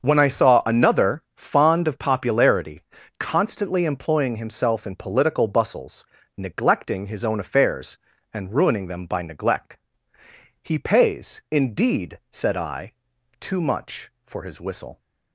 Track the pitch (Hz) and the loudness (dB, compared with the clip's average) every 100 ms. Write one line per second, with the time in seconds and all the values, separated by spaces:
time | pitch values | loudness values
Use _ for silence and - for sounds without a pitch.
0 | 127 147 143 - 143 123 113 117 185 165 | 4 4 4 4 6 6 4 4 4 4
1 | 98 147 _ _ - 147 156 165 160 135 | 0 0 _ _ -2 4 4 4 0 -2
2 | 147 131 123 110 131 98 78 76 _ - | -2 0 0 4 4 4 -2 -14 _ -20
3 | - _ - 160 214 - 202 180 165 135 | -20 _ -2 0 -2 -4 -2 0 0 -2
4 | - 156 131 110 110 - 120 113 104 92 | 0 0 0 -4 -8 -2 0 0 -6 -10
5 | 101 110 151 143 110 113 110 71 65 - | -2 0 2 2 2 2 0 -6 -12 -18
6 | - _ _ - 95 - 127 208 - 98 | -20 _ _ -10 -10 -2 2 2 0 -6
7 | 101 104 110 110 92 139 120 69 - - | -6 -4 -2 -2 0 2 2 0 -10 -18
8 | _ _ _ 104 95 117 175 110 92 90 | _ _ _ -10 -4 0 2 0 -4 -8
9 | 90 90 85 80 110 87 _ - _ _ | -4 -4 -6 -2 0 0 _ -20 _ _
10 | _ _ - - _ _ - 156 - 220 | _ _ -20 -20 _ _ -4 -4 2 4
11 | 143 71 - - _ 151 135 104 247 143 | 4 0 -12 -16 _ 0 0 0 0 0
12 | 85 - _ - 107 92 78 69 98 _ | -6 -14 _ -4 -2 -2 -6 -8 -12 _
13 | _ _ _ _ - 190 156 107 - - | _ _ _ _ -6 -2 0 -2 -6 -14
14 | - _ _ 92 90 82 90 92 - - | -14 _ _ -10 -10 -8 -8 -8 -12 -18
15 | _ _ _ | _ _ _